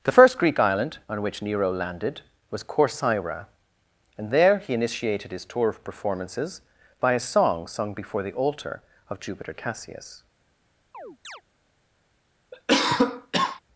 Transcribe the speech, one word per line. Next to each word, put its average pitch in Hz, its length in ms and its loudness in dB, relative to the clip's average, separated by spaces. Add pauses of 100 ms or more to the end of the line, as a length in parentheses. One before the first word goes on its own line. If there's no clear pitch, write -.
The - 80 2
first 254 280 10
Greek 160 200 2
island 107 380 2 (120)
on 104 140 -2
which 104 200 -4
Nero 101 300 0
landed 90 480 -4 (320)
was 110 100 -8
Corcyra, 101 840 -2 (680)
and 107 140 -8
there 180 280 6
he 147 140 -6
initiated 113 600 -2
his 92 120 -10
tour 117 240 0
of - 140 -6
performances 101 800 -6 (400)
by 127 140 2
a 120 60 0
song 92 460 2
sung 104 280 -6
before 101 280 -4
the 98 100 -6
altar 143 480 -4 (300)
of 101 80 -8
Jupiter - 340 -10
Cassius. - 680 -12 (3500)